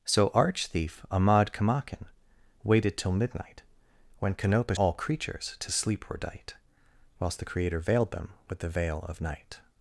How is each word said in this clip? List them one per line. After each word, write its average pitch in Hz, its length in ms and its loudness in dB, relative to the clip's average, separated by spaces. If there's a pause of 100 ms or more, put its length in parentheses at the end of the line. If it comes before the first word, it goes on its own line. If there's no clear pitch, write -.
So - 280 4
arch 139 340 2
thief - 440 -6
Ahmad 101 420 6
Kamakin 113 520 -2 (580)
waited 107 340 4
till 92 160 -2
midnight, - 500 -4 (560)
when 98 160 0
Canopus 101 440 2
all 92 200 4
creatures - 680 -6
to - 120 -8
sleep - 380 -2
were 82 80 -6
dight - 360 -12 (640)
whilst 87 180 -2
the - 80 -8
Creator 87 340 -2
veiled 110 300 2
them - 200 -8 (200)
with 90 100 -10
the 85 80 -6
veil 82 400 -2
of 82 140 -10
night. - 400 -10 (180)